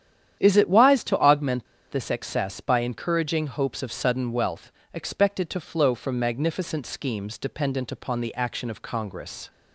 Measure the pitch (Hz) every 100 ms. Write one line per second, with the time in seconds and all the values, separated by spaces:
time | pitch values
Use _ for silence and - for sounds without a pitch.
0 | _ _ _ _ 202 190 - 196 262 277
1 | - 202 143 147 139 127 _ _ _ 139
2 | - 123 - 127 98 - - 123 120 117
3 | - 170 151 160 151 135 139 - 135 -
4 | 127 123 123 120 104 85 - _ _ 165
5 | - - 196 - 175 180 - 165 143 120
6 | - 123 120 120 160 - 175 156 - -
7 | 135 107 101 - 131 - 139 131 123 -
8 | - 120 117 - 123 - 120 110 - 117
9 | 104 92 76 - - _ _